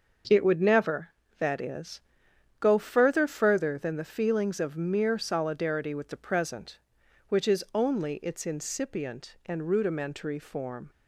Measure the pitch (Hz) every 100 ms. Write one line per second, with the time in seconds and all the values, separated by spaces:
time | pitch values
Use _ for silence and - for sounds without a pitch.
0 | _ _ - 208 185 165 196 220 165 147
1 | 165 _ _ _ 156 139 127 139 165 -
2 | _ _ _ _ _ _ 214 214 - 247
3 | 254 294 294 - 214 202 160 143 165 156
4 | 160 - 220 220 202 185 156 156 170 196
5 | 214 226 - 170 156 151 160 156 147 147
6 | 143 - - 180 165 117 - - _ _
7 | _ _ _ 196 214 190 - 214 247 254
8 | 151 147 175 165 170 151 - - 269 180
9 | 135 120 - - - 170 156 208 202 156
10 | 143 147 156 147 - 151 131 123 147 _